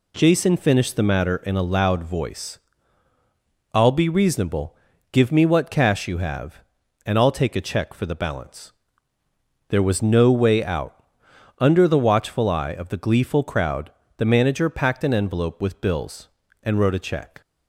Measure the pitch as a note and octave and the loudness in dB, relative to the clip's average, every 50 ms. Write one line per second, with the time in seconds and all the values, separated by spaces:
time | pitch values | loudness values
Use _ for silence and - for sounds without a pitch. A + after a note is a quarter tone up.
0 | _ _ _ - D#3+ D#3+ F3 - - F#3+ F3+ E3+ - D#3 C3 B2+ B2 - - - | _ _ _ 2 2 2 2 2 2 0 0 2 2 2 2 2 0 0 -2 0
1 | G#2+ G2+ G2 F#2+ F2+ F2+ F2+ - - G2 F#2+ F#2+ F#2 F2 F#2 F#2+ G2 F#2+ F#2 F2 | 0 2 2 2 0 0 -2 -4 -4 -4 -2 -2 -2 0 0 0 2 0 0 -2
2 | E2 E2 F2+ E2+ D2 A#1 - - - - - _ _ _ _ _ _ _ _ _ | -4 -6 -6 -6 -6 -8 -10 -14 -16 -16 -16 _ _ _ _ _ _ _ _ _
3 | _ _ _ _ _ _ _ _ _ _ _ _ _ _ - A2 A2+ B2+ C3+ D#3 | _ _ _ _ _ _ _ _ _ _ _ _ _ _ 0 2 4 4 4 2
4 | E3+ E3 D#3+ G3 G3+ F#3 C#3+ - F#2+ E2 F2 D#2 D2 D#2 _ _ _ _ _ _ | -2 0 0 0 0 0 0 -2 -4 -4 -4 -6 -6 -8 _ _ _ _ _ _
5 | _ _ - C3 B2+ A#2 D3+ D#3 D#3+ E3 E3 E3 D3 - - D#3 C3 G#2+ G2+ - | _ _ 2 2 2 4 4 2 4 4 2 0 0 -2 0 2 2 2 2 0
6 | - - F2+ E2+ F#2 D#2 C#2+ B1+ B1 D#2 - - _ _ _ _ _ _ _ _ | -4 -6 -6 -4 -4 -6 -6 -8 -10 -12 -16 -20 _ _ _ _ _ _ _ _
7 | _ - G#2 A2 A#2+ C#3 - - C#3 A#2 - F#2+ - - - A2+ D#2+ _ - - | _ -2 2 2 2 2 2 0 -4 -2 -2 -6 -8 -4 -6 -6 -6 _ -8 -10
8 | G#2 E2+ E2+ - F#2 D#2+ C#2+ C2 A#1 - - - - - _ _ _ _ _ _ | -8 -8 -6 -6 -6 -6 -6 -10 -14 -18 -20 -20 -20 -20 _ _ _ _ _ _
9 | _ _ _ _ _ _ _ _ _ _ _ _ _ _ - G2+ F#2+ F#2+ F#2 - | _ _ _ _ _ _ _ _ _ _ _ _ _ _ 0 0 2 2 0 0
10 | A2 G#2+ A2 A#2 A#2+ B2 B2+ A#2+ A#2+ A2+ A2 A2 - F#2 F2+ D2+ C2+ - _ _ | 0 2 4 6 6 4 4 4 2 2 2 0 0 -4 -4 -6 -6 -8 _ _
11 | _ _ _ _ _ _ _ - - _ _ _ B2 C#3 E3 F3+ F3+ E3 D#3+ C#3+ | _ _ _ _ _ _ _ -20 -20 _ _ _ 2 4 4 4 4 4 2 2
12 | B2 A2+ G#2 A2 - - - - A#2 G2+ F2 D#2+ C#2+ D2 E2+ E2+ F2+ F2+ - E2+ | 2 2 2 2 0 -4 -4 -2 0 0 0 -2 -4 -6 -8 -10 -8 -10 -10 -6
13 | - A2 A2+ A#2+ B2+ - - D3 C#3 - - A2+ F2 D2+ C#2 C#2 D#2 - _ _ | -2 0 0 0 0 0 -2 -2 -2 -2 -2 -2 -2 -2 -4 -6 -8 -12 _ _
14 | _ _ _ - A2+ A2 A#2+ A#2+ B2 C3+ C3+ - E3 D#3+ - - D3 C3 B2+ - | _ _ _ -4 0 2 2 4 2 2 0 -2 -4 -4 -4 -2 -4 -4 -2 -2
15 | - C#3+ B2+ G#2 G2+ F#2+ F#2 F2 E2+ E2+ E2 _ G2 F#2+ - _ - G2+ E2+ D2 | -2 -2 0 0 -2 -2 -4 -4 -4 -6 -6 _ -6 -6 -6 _ -4 -4 -2 -4
16 | A1 G1+ - - - _ _ _ _ _ _ _ _ A2+ G#2+ G#2 G#2 F#2+ F2+ F#2 | -6 -10 -16 -20 -20 _ _ _ _ _ _ _ _ -4 0 0 0 0 0 -4
17 | - - - D2+ - _ _ - _ _ _ _ _ | -6 -8 -10 -10 -10 _ _ -20 _ _ _ _ _